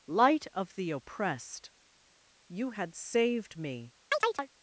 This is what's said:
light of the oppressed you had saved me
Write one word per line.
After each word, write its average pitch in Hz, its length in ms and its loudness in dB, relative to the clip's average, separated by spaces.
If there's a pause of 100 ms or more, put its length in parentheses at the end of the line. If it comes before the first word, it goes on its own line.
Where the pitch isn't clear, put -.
light 254 460 4
of 185 220 -4
the 185 160 -4
oppressed - 800 -4 (760)
you 226 240 -6
had 185 240 -6
saved 233 600 0
me 127 380 -8 (680)